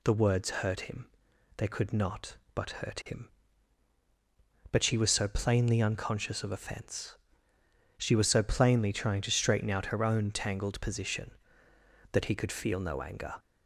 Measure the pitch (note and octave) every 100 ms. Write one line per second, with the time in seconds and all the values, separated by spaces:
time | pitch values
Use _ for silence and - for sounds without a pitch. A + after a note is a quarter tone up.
0 | - G#2+ G#2 F#2+ - - G2 F#2 - A#2+
1 | - _ _ _ _ - G#2 - G#2 A2
2 | F#2+ - - - _ - - - - -
3 | - - A#2 _ _ _ _ _ _ _
4 | _ _ _ _ _ _ - B2+ - A2+
5 | A2 - G#2 - - A#2+ A#2+ A#2 G#2+ A2
6 | - G#2+ - G#2+ G2+ G2 - - - -
7 | - - _ _ _ _ _ _ _ _
8 | - A2+ G#2 A2+ G#2 - B2 B2 G#2 -
9 | A2+ G2 G2 - - G#2 A2 G2 - G#2+
10 | A2 A2 G#2 - G#2+ F#2+ G2+ - - G#2
11 | F#2+ - - - _ _ _ _ _ -
12 | - G2+ - G#2 - - A2+ F#2 F2+ C2+
13 | C#2 - - - _ _